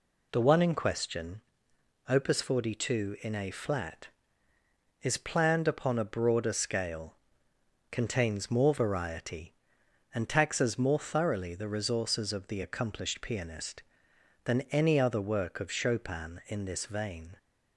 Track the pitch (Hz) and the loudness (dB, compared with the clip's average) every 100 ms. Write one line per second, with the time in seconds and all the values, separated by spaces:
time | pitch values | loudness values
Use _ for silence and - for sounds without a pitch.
0 | _ _ _ 123 120 160 175 156 101 - | _ _ _ 4 6 6 6 2 0 -2
1 | - 85 82 104 _ _ _ _ _ _ | -6 -6 -8 -10 _ _ _ _ _ _
2 | - 135 - 147 - 127 113 104 - 117 | 0 2 2 -2 0 0 0 -4 -2 0
3 | 101 101 113 107 95 - - 143 82 - | -2 -6 -6 -4 -6 -6 -4 -2 -4 -10
4 | - _ _ _ _ _ _ _ _ _ | -20 _ _ _ _ _ _ _ _ _
5 | 131 - - 175 160 165 160 - 135 117 | -4 -4 -2 2 4 4 2 0 0 0
6 | 104 120 117 117 113 101 - 101 90 80 | -2 2 4 4 2 -2 -2 -2 -2 -6
7 | 78 _ _ _ _ _ _ _ _ - | -10 _ _ _ _ _ _ _ _ -2
8 | 117 131 117 101 - 120 143 139 113 95 | 0 2 2 0 0 4 4 4 2 2
9 | 85 82 - 82 80 _ _ _ _ _ | -2 -6 -8 -12 -12 _ _ _ _ _
10 | _ 117 110 156 151 - 127 117 127 147 | _ -4 2 4 2 2 0 2 2 2
11 | - 151 170 104 90 87 107 104 101 117 | 0 0 2 0 -4 -6 -4 -2 0 0
12 | 113 - 101 101 - 101 87 - 117 - | 0 -2 -2 -4 -4 -6 -6 -2 -4 -2
13 | 92 - - 110 82 82 - - _ _ | -6 -6 -4 -4 -4 -10 -12 -14 _ _
14 | _ _ _ _ - 123 - 147 160 147 | _ _ _ _ 0 0 0 2 4 4
15 | 127 110 101 107 87 - - - 123 120 | 4 2 0 0 -2 -4 -6 -2 0 0
16 | - 85 80 87 - 104 95 87 - 101 | -2 -8 -8 -12 -8 -6 -4 -6 -6 -6
17 | 107 82 80 98 _ _ _ | -6 -8 -14 -18 _ _ _